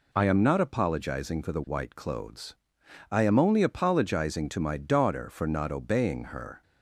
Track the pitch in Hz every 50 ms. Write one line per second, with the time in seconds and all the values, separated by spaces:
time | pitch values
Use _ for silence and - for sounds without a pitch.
0 | _ _ _ 98 101 98 95 98 104 135 175 196 180 - - 120 101 85 80 76
1 | - 76 67 67 69 - 85 80 78 - 78 80 71 - 71 71 65 - - -
2 | - 90 67 55 50 53 55 - - - - _ _ _ _ _ _ - - -
3 | - _ - 107 110 104 104 123 160 202 220 220 190 147 - - 180 180 185 165
4 | 113 90 98 85 78 80 - 85 78 71 - 95 80 76 76 71 71 - 139 143
5 | 135 107 73 64 64 - - - 82 78 78 76 76 73 71 67 64 - 104 123
6 | 123 95 69 60 60 - - 64 58 - - - _ _ _ _